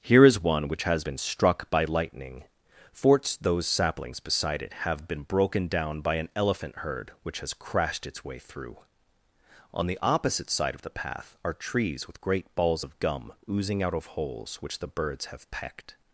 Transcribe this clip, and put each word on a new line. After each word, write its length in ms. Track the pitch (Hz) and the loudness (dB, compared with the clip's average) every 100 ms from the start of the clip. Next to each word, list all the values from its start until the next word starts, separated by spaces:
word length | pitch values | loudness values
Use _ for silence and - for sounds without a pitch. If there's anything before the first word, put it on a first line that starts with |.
Here 240 | - 120 | 10 12
is 160 | 139 107 | 12 10
one 260 | 82 78 73 | 0 0 -2
which 160 | 78 | -2
has 200 | 90 82 | 0 0
been 180 | 73 67 | 0 -6
struck 500 | - - 95 87 - | -8 2 2 2 0
by 140 | 80 | 0
lightning; 600 | 78 80 82 - 65 64 - _ _ - - | 2 0 -2 -8 -14 -14 -20 _ _ -20 -20
forts 440 | - 135 139 - - | 2 6 6 2 -2
those 300 | 98 87 82 | 0 0 0
saplings 540 | - 85 78 64 - | 0 0 -2 -10 -10
beside 420 | - - 80 76 | -6 -4 -2 -4
it 100 | - - | -8 -6
have 240 | 85 78 80 | -4 -4 -6
been 140 | 76 | -8
broken 440 | 71 95 98 101 87 | 0 2 2 2 0
down 340 | 87 78 76 | -2 -2 -2
by 140 | 76 | -2
an 140 | 80 82 - | -2 -2 0
elephant 400 | 101 95 71 - | 0 0 -6 -8
herd 320 | 80 64 50 - | -8 -8 -10 -12
which 160 | 82 - | -10 -8
has 120 | 73 | -10
crashed 540 | - - 98 80 - - | -10 -2 0 0 -4 -10
its 180 | - | -12
way 140 | 71 64 | -12 -12
through. 400 | - 69 62 - _ _ _ _ _ _ _ - - | -14 -12 -12 -14 _ _ _ _ _ _ _ -20 -10
On 120 | - 87 | -4 -4
the 120 | 90 | 0
opposite 500 | 113 156 131 - - | 0 0 0 -4 -6
side 240 | - 71 | -2 -2
of 80 | - | -4
the 80 | - | -12
path 460 | - - - - _ | -8 -8 -8 -14 _
are 80 | 87 | -8
trees 540 | - - 123 101 65 - | -8 -4 -2 -2 -4 -12
with 140 | - | -8
great 340 | 95 95 - | -2 -2 -2
balls 300 | - 85 80 | 0 2 2
of 180 | 71 _ | -4 _
gum 340 | 82 71 57 - - | -2 -2 -8 -18 -4
oozing 340 | 101 98 101 | -2 -2 -2
out 120 | 90 | 0
of 120 | 82 - | -2 -6
holes 500 | - 73 58 53 - | -6 -6 -6 -10 -10
which 240 | 71 - | -10 -8
the 60 | 73 | -8
birds 400 | - 78 65 - | -4 -4 -4 -10
have 240 | 71 - | -12 -12
pecked. 440 | - 69 - - - _ | -10 -10 -14 -20 -20 _